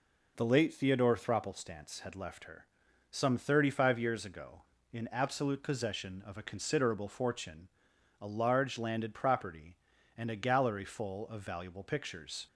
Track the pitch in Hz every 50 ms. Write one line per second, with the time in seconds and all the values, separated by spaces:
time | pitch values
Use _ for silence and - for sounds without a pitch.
0 | _ _ _ _ _ _ _ - 120 117 123 147 165 147 - - 135 135 135 123
1 | 127 120 117 101 - - 117 107 - 98 95 - - - 85 76 76 - - -
2 | - 98 82 95 92 85 - - - - 80 80 - _ _ _ _ _ _ _
3 | _ _ - - - 135 123 117 - - 143 151 143 139 131 - 131 131 123 117
4 | 117 117 117 104 95 98 82 85 69 60 64 - - _ _ _ _ _ - 113
5 | 113 120 - 120 135 143 - - 147 143 139 135 - - 143 120 117 107 92 -
6 | - 95 95 95 - 104 95 110 - - - 98 - - - 156 135 117 110 95
7 | 104 101 - - 127 123 120 - - - 78 80 90 - _ _ _ _ _ _
8 | _ _ _ _ 101 104 104 110 117 120 127 131 139 131 - 117 113 113 113 110
9 | 110 113 107 - - 135 127 - - 95 80 80 76 85 90 _ _ _ _ _
10 | _ _ _ - 117 113 113 101 110 123 127 135 135 120 104 98 92 - - -
11 | 110 98 95 101 110 - 113 107 95 - 92 87 90 90 85 98 98 - 151 143
12 | - - - 85 76 73 - - - _ _